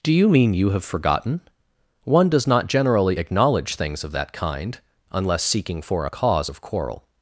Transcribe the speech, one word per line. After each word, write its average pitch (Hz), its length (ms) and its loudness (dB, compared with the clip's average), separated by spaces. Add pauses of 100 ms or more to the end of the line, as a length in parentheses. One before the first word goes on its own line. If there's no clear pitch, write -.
Do 156 80 2
you 180 160 4
mean 131 260 6
you 95 180 2
have 95 120 -2
forgotten? 80 580 -2 (600)
One 170 260 4
does 151 180 2
not 120 200 2
generally 107 520 2
acknowledge 95 580 0
things 76 300 -6
of 76 80 -10
that 71 200 -6
kind, 80 460 -6 (320)
unless 92 320 -2
seeking 90 400 -4
for 82 240 -4
a 71 40 -4
cause 82 420 0
of - 140 -12
quarrel." 69 440 -8 (160)